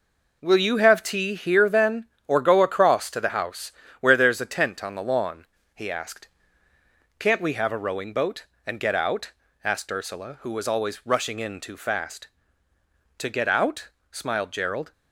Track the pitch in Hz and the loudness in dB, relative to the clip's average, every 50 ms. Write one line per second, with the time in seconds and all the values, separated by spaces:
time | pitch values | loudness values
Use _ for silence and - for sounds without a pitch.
0 | _ _ _ _ _ _ _ _ - 165 185 190 190 208 247 220 214 226 220 185 | _ _ _ _ _ _ _ _ 2 4 4 4 4 2 2 6 6 6 6 6
1 | - - - 196 190 196 208 175 - 175 180 196 208 208 202 220 220 220 226 233 | 2 -6 -4 -4 -4 -4 -6 -6 -2 2 4 4 4 4 4 2 2 2 0 -4
2 | 226 _ _ _ _ - 143 147 123 170 180 190 190 180 - - 190 170 127 104 | -12 _ _ _ _ 2 2 4 6 6 6 6 6 4 4 4 6 6 6 2
3 | - - - 117 107 110 - 107 90 87 - - - - _ _ _ - - _ | 0 -8 -6 -4 -4 -2 -2 -2 -4 -6 -8 -12 -16 -16 _ _ _ -20 -16 _
4 | - 127 131 123 127 123 117 107 127 - - - 160 120 92 - - 98 101 95 | 4 4 6 6 6 4 4 0 -6 -8 -2 -2 -2 -2 -2 -10 -12 -10 -8 -8
5 | 98 120 131 127 104 87 82 82 82 _ _ _ _ _ _ - 110 98 87 82 | -4 -2 -2 -2 -2 -4 -8 -12 -20 _ _ _ _ _ _ -10 -8 -6 -6 -8
6 | 82 - - - - _ _ _ _ _ _ _ _ _ _ _ _ _ _ _ | -8 -12 -16 -18 -20 _ _ _ _ _ _ _ _ _ _ _ _ _ _ _
7 | _ _ _ _ - 208 226 208 180 160 131 120 110 110 113 110 101 98 95 95 | _ _ _ _ 0 0 0 0 -2 -4 -2 -2 -4 -4 -4 -4 -4 -4 -4 -4
8 | 95 107 107 123 147 185 - - - _ _ _ _ - 117 107 - 110 98 90 | -8 -6 -4 -4 -4 -4 -6 -12 -20 _ _ _ _ -10 -8 -4 -2 -2 0 0
9 | 82 92 160 214 - - _ _ _ _ _ _ _ 107 101 - - - 98 95 | 0 -2 -4 -4 -8 -14 _ _ _ _ _ _ _ -4 -4 -4 -6 -8 -8 -8
10 | - - 95 87 92 120 147 _ - 123 113 110 101 120 113 113 107 104 101 - | -8 -10 -12 -12 -14 -16 -16 _ -10 -8 -6 -4 -2 -2 -2 -2 -2 -4 -6 -10
11 | _ 117 123 120 - - 107 110 113 107 98 90 - - 101 - - 120 107 95 | _ -2 -2 -2 -2 -6 -8 -8 -8 -8 -8 -10 -14 -16 -16 -10 -6 -6 -4 -4
12 | 82 - - - - _ _ _ _ _ _ _ _ _ _ _ _ _ _ _ | -6 -10 -14 -20 -20 _ _ _ _ _ _ _ _ _ _ _ _ _ _ _
13 | _ _ _ _ - 123 107 123 117 101 92 117 180 294 311 - - - _ _ | _ _ _ _ -10 -6 -4 -2 0 2 2 2 2 0 -2 -8 -18 -20 _ _
14 | _ _ - - - 131 113 107 98 85 - 104 92 90 98 127 156 - _ _ | _ _ -18 -10 -8 -4 -4 -4 -4 -6 -6 -6 -4 -4 -4 -6 -8 -10 _ _
15 | _ _ | _ _